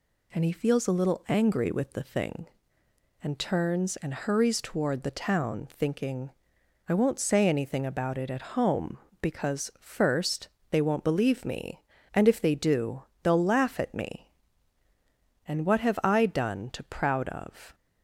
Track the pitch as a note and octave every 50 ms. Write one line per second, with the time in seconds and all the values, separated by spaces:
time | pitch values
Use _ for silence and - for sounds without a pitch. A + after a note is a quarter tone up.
0 | _ _ _ _ _ _ - E3+ E3 E3 F3 - - A3 A#3+ A#3+ - - F3+ F3+
1 | F#3 F#3 E3+ - - - G#3 G#3 A3 A3+ - - A2+ E2+ E2 - C3 - - -
2 | - - - A#2+ D#2+ G#1+ - - E3 - _ _ _ _ _ _ _ _ _ _
3 | _ _ _ _ - D#3 C#3+ - - - F#3+ F3 E3+ E3+ F3 F3+ F#3 F#3 - -
4 | - C#3+ C3+ - - - G#3 G#3+ A#3 A#3 A3+ - - - - D#3 D3+ D3 C#3 B2+
5 | - C#3 - - - - G3 F3 C3+ A#2 - G#2+ C3+ - - _ D3+ C#3+ C#3+ -
6 | C#3+ C3+ C3 B2+ C3 C#3 _ _ _ _ _ _ _ _ _ _ _ - E3+ F#3
7 | A#3+ C#4 - - - - G3+ G3+ G#3 F#3 D3+ C#3+ C#3 - - C3 C3+ C3+ C3+ C#3
8 | B2+ C3 C3 C3 C3 C3 B2+ C3 - - - B3 B3 G3+ C#3+ G2 D#2+ - - -
9 | _ _ _ _ - D#3+ - - - C#3+ C#3+ C#3 - - _ _ _ - - -
10 | G#3+ D3+ B2 D3 F#3 - - - - - _ _ _ _ - D#3 D3 D3+ D3+ D3
11 | - D#3+ D#3+ F3 A3+ C4 B3 - - - - - - G1+ - _ _ _ _ _
12 | _ _ - G3 G#3 A3+ A3 - - D#3+ D3 C#3 - D#3+ D3 B2 A2+ A2 A2 C3
13 | - _ _ _ _ E3+ E3+ E3+ F3 F#3 A3+ C4 C4+ A#3+ - - - - - -
14 | - - - - - _ _ _ _ _ _ _ _ _ _ _ _ _ _ _
15 | _ _ _ _ _ _ _ _ _ - D3+ D#3 D#3 F3+ G#3+ A3 A3+ A#3+ G#3 -
16 | - F#3+ G3+ A3 A3+ G3 - D3+ A#2+ A2+ G2 G2 G#2 B2+ - - - _ - -
17 | - C#3 C3+ C3 B2+ - - - - - _ - - - _ _ _ _ _ _